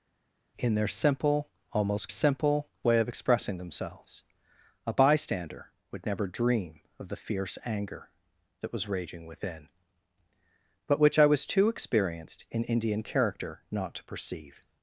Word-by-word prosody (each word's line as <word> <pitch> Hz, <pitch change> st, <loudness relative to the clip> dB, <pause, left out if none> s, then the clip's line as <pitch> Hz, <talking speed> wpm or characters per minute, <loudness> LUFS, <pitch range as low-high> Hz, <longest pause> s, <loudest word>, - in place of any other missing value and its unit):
In 115 Hz, -3 st, 0 dB
their 105 Hz, -1 st, 0 dB
simple, 145 Hz, +3 st, +3 dB, 0.2 s
almost 105 Hz, -1 st, 0 dB
simple 145 Hz, +1 st, +3 dB
way 115 Hz, -1 st, +4 dB
of 115 Hz, -, +1 dB
expressing 120 Hz, -5 st, +1 dB
themselves, 90 Hz, -3 st, -6 dB, 0.6 s
a -, -, -2 dB
bystander 135 Hz, -, +2 dB, 0.2 s
would -, -, -11 dB
never 100 Hz, -1 st, -2 dB
dream 105 Hz, -7 st, -2 dB, 0.2 s
of -, -, -11 dB
the -, -, -6 dB
fierce 95 Hz, -1 st, -3 dB
anger 105 Hz, -4 st, -6 dB, 0.5 s
that -, -, -7 dB
was 105 Hz, -, -3 dB
raging 85 Hz, -3 st, -6 dB
within, 80 Hz, -2 st, -10 dB, 1.2 s
but 145 Hz, +1 st, +1 dB
which 150 Hz, +1 st, +5 dB
I 150 Hz, -, +9 dB
was 150 Hz, -1 st, +4 dB
too 200 Hz, +2 st, +3 dB
experienced 95 Hz, -, -1 dB
in 115 Hz, 0 st, -2 dB
Indian 115 Hz, -2 st, -1 dB
character -, -, -3 dB
not -, -, -5 dB
to -, -, -9 dB
perceive. 75 Hz, -3 st, -4 dB
110 Hz, 140 wpm, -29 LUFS, 95-140 Hz, 1.2 s, I